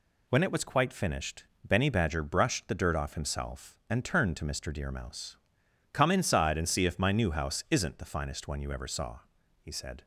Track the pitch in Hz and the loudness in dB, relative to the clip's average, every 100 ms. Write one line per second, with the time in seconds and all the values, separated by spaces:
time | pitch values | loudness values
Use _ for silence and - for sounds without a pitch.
0 | _ _ _ 123 185 160 - 135 127 - | _ _ _ 2 2 -2 0 2 2 0
1 | 90 69 - - - _ - 98 147 104 | -2 -2 -6 -12 -20 _ 2 4 4 4
2 | 80 85 73 90 120 - - 95 90 80 | 2 0 0 2 2 0 -4 0 2 2
3 | 73 - 76 - 60 62 - _ _ 117 | -2 -4 -4 -4 -6 -10 -18 _ _ -4
4 | - 185 107 76 76 71 - 76 69 65 | 0 2 2 0 -4 -4 -6 -6 -6 -6
5 | 60 - - - _ _ _ _ _ - | -10 -12 -14 -18 _ _ _ _ _ 2
6 | 156 294 - 110 78 78 80 - 90 - | 4 4 4 4 4 2 0 2 2 2
7 | 92 101 107 78 69 - - 151 78 - | 2 2 2 0 -4 -6 0 0 0 -6
8 | 78 76 71 71 - 71 71 67 65 - | -8 -6 -6 -8 -8 -6 -6 -6 -8 -6
9 | 64 57 _ _ _ _ - - 65 65 | -8 -8 _ _ _ _ -12 -10 -10 -12